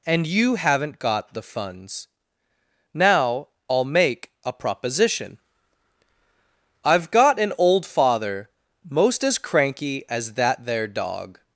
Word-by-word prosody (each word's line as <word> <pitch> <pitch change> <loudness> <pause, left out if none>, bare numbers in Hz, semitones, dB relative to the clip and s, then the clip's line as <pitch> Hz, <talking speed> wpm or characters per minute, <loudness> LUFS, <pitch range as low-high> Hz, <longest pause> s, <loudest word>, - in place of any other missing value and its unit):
And 165 0 +1
you 225 +9 +2
haven't 150 -6 0
got 105 -1 -3
the 110 - -9
funds. 95 -1 -10 0.9
Now 145 -8 +3 0.2
I'll 130 0 +1
make 145 -3 +1
a 125 - -4
proposition. 125 - -2 1.4
I've 165 +2 +3
got 260 +2 +6
an 210 -2 0
old 180 +1 +4
father 110 -5 0 0.4
'most 225 - +2
as 270 -2 +2
cranky 140 -2 -1
as 115 -1 -5
that 120 +1 0
there 115 -2 -3
dog. 105 - -8
140 Hz, 120 wpm, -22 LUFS, 120-180 Hz, 1.4 s, got